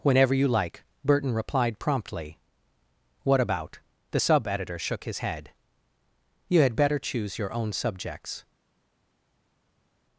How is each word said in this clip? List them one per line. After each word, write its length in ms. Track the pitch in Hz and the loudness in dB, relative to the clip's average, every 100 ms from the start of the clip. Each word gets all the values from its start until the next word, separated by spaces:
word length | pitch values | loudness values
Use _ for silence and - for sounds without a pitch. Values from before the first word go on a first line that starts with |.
"Whenever 300 | 143 131 131 | 6 6 6
you 140 | 131 135 | 4 4
like," 360 | 113 87 - _ _ | 2 0 -8 _ _
Burton 260 | - 143 139 | 2 2 2
replied 460 | 113 - 135 120 107 | -2 0 0 0 0
promptly. 640 | - 135 - 90 78 - _ _ _ _ _ _ _ _ | -2 -2 -2 -8 -8 -12 _ _ _ _ _ _ _ _
"What 180 | 135 135 | 0 2
about?" 400 | 104 90 78 - _ _ _ | 2 -2 -6 -16 _ _ _
The 100 | 139 | -2
sub 280 | - 151 110 | 2 2 2
editor 300 | 98 90 87 | -4 -4 -6
shook 280 | - 113 | -6 -6
his 140 | - - | -6 -6
head. 340 | 110 80 73 _ _ _ _ _ _ _ _ _ _ | -6 -6 -10 _ _ _ _ _ _ _ _ _ _
"You 100 | 175 | 2
had 140 | 135 | 4
better 240 | 113 147 147 | 2 0 0
choose 400 | - 123 104 - | -4 -4 -4 -6
your 140 | 101 | -6
own 180 | 117 107 | -4 -4
subjects." 760 | - 117 92 87 76 - - _ _ _ _ _ _ _ _ _ _ _ _ _ _ _ _ _ | -4 -6 -6 -10 -10 -12 -14 _ _ _ _ _ _ _ _ _ _ _ _ _ _ _ _ _